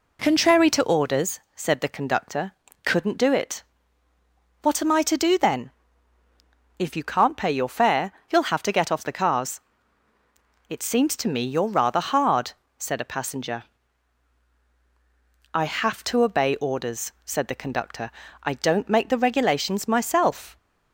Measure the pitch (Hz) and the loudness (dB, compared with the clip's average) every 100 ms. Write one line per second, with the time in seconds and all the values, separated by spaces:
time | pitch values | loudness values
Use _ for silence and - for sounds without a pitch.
0 | _ _ 302 311 339 339 320 - - 160 | _ _ 2 4 6 6 6 2 2 2
1 | 139 135 180 - _ - - 143 143 - | 2 0 -2 -6 _ -8 -2 -2 -2 -6
2 | 139 127 - 147 190 _ _ _ - 175 | -2 -2 -2 -6 -6 _ _ _ -2 -2
3 | 208 - 262 247 - - _ _ _ _ | -2 0 0 0 -2 -12 _ _ _ _
4 | _ _ _ _ _ _ 302 - 311 311 | _ _ _ _ _ _ -2 0 0 2
5 | 311 311 330 359 214 127 131 _ _ _ | 2 0 2 2 2 0 -8 _ _ _
6 | _ _ _ _ _ _ _ _ 180 160 | _ _ _ _ _ _ _ _ -4 -4
7 | - - 240 320 175 135 127 - 233 139 | -4 2 2 2 -2 0 -2 2 2 2
8 | 190 _ _ 330 294 160 - 190 165 160 | -2 _ _ 0 2 -2 0 0 0 -2
9 | - - 185 127 131 - _ _ _ _ | -4 -2 0 0 -2 -10 _ _ _ _
10 | _ _ _ _ _ _ _ 160 - 233 | _ _ _ _ _ _ _ -8 -2 2
11 | 294 - 214 127 123 147 214 180 123 175 | 2 0 -2 -2 -2 -2 0 2 2 0
12 | - 277 269 131 120 - _ _ - 135 | 0 2 2 2 -2 -14 _ _ -8 -6
13 | - 135 131 135 123 117 - _ _ _ | -6 -8 -6 -8 -6 -8 -10 _ _ _
14 | _ _ _ _ _ _ _ _ _ _ | _ _ _ _ _ _ _ _ _ _
15 | _ _ _ _ _ 165 156 - 226 - | _ _ _ _ _ -2 -2 -2 -2 -4
16 | - 247 233 160 135 139 143 131 123 117 | -2 2 2 2 2 0 -2 -4 -6 -8
17 | - _ - - 127 127 139 123 - - | -10 _ -6 -4 -4 -6 -4 -6 -6 -10
18 | 113 - - - - 139 165 175 - 214 | -12 -12 -20 -8 -8 -2 2 0 2 0
19 | - 247 247 254 226 147 - 196 - 233 | 2 0 0 2 0 0 -2 -4 0 -2
20 | - 339 311 - - - _ _ _ | 2 2 2 0 -18 -20 _ _ _